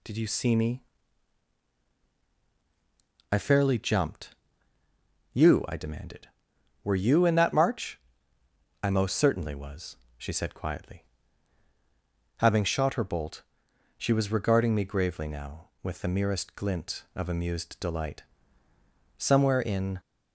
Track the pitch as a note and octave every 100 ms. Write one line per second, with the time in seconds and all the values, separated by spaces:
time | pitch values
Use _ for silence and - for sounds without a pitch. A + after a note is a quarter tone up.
0 | - G#2+ A2 - B2 A2+ A2+ B2 _ _
1 | _ _ _ _ _ _ _ _ _ _
2 | _ _ _ _ _ _ _ _ _ _
3 | _ _ _ G#2 - C#3+ C#3 B2 - G#2
4 | D#2 - - _ _ _ _ _ _ _
5 | _ _ _ B2 E3+ G#2 - D#2+ D#2 D#2
6 | D#2+ - - _ _ _ _ _ G#2 F#2+
7 | G#2 D#3 F3 E3 E3 D3+ F3+ A#3+ - -
8 | _ _ _ _ _ _ _ _ G2 F#2+
9 | F#2+ - C#3+ F#2 D#2 C#2 C#2 D2 - -
10 | _ _ - E2 E2 - D#2+ D2+ - F2
11 | _ _ _ _ _ _ _ _ _ _
12 | _ _ _ _ A2+ G#2+ G2 - C3+ B2+
13 | G#2+ E2+ D2+ - _ _ _ _ _ _
14 | - A2 G2+ G#2+ G2+ A2+ A#2 G#2+ G2 G2
15 | F#2 - D2+ D2 C#2+ D#2 - _ - -
16 | F2+ F#2 G2+ F#2+ - - G2+ F2+ - -
17 | _ - F2+ F2 F2 E2+ - - F2+ D#2+
18 | D#2 - - _ _ _ _ _ _ _
19 | _ _ - C#3 C#3 C3 - G2 F#2+ F#2+
20 | _ _ _